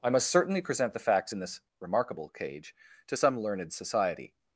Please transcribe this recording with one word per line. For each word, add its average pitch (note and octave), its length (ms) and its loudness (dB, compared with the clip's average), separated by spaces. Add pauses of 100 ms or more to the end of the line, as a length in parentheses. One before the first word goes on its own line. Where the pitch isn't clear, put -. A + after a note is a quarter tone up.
I B2 60 2
must B2+ 200 2
certainly F3+ 320 4
present B2 320 -2
the A2+ 60 -6
facts G2+ 340 2
in G2+ 80 -6
this - 220 -8 (180)
remarkable F2 500 -2
cage D2 440 -10 (340)
to C3 100 -4
some C3 240 2
learned G2 340 -4
society. F2 640 -2 (180)